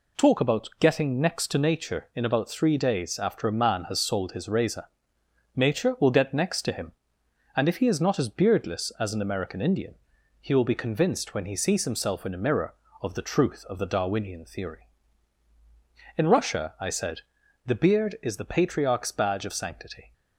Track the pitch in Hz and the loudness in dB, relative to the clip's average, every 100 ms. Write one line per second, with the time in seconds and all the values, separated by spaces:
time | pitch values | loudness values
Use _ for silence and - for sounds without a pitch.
0 | _ - 285 233 123 110 - _ 160 - | _ 4 4 6 2 0 -2 _ 2 4
1 | 147 127 165 - - 143 151 160 - 80 | -2 2 0 0 -2 0 0 0 -4 -6
2 | - - 117 117 - - 160 147 131 101 | -6 -4 0 0 -2 0 2 2 2 0
3 | 85 - 101 - 113 110 117 90 82 92 | -4 -4 -6 -2 -2 2 2 2 -4 -4
4 | - 107 92 92 87 110 113 - - _ | -2 -2 -2 -6 -2 0 0 -4 -14 _
5 | _ _ _ _ _ - 135 151 254 254 | _ _ _ _ _ 0 0 2 -2 2
6 | 139 131 135 135 185 - - - 82 _ | 4 4 2 -2 -2 -4 -4 -6 -12 _
7 | _ _ _ _ _ - 143 - 247 147 | _ _ _ _ _ 0 0 2 2 4
8 | 175 185 123 - 202 185 - 85 - - | 2 0 -4 2 4 4 0 -8 -8 -4
9 | 110 107 101 98 90 92 135 185 - - | -2 0 -2 -2 -4 -2 0 0 -4 -14
10 | _ _ _ _ - 135 120 117 120 104 | _ _ _ _ 0 2 2 0 -2 0
11 | 180 113 - 107 95 98 - 202 - 110 | 0 0 -6 -6 -6 -4 0 0 0 -2
12 | 110 92 98 90 117 123 80 _ _ - | -2 -4 -6 -4 0 0 -2 _ _ -8
13 | - - - - 113 - - 92 95 98 | -6 -6 -2 2 2 0 -12 -8 -2 0
14 | 92 107 98 85 73 - 90 78 _ _ | 0 -2 -4 -12 -12 -10 -10 -10 _ _
15 | _ _ _ _ _ _ _ - _ _ | _ _ _ _ _ _ _ -20 _ _
16 | - - 156 254 - 85 78 - 92 - | -8 0 4 4 4 -4 -6 -6 -6 -4
17 | 90 82 _ _ _ _ - 117 175 208 | -6 -6 _ _ _ _ -4 2 4 4
18 | 214 - 127 107 101 - 175 - 139 123 | 0 -4 -6 -6 -4 0 0 2 2 0
19 | - - 104 98 98 - 87 - - - | -2 -2 -2 -2 -6 -6 -8 -10 -16 -18
20 | - _ _ | -20 _ _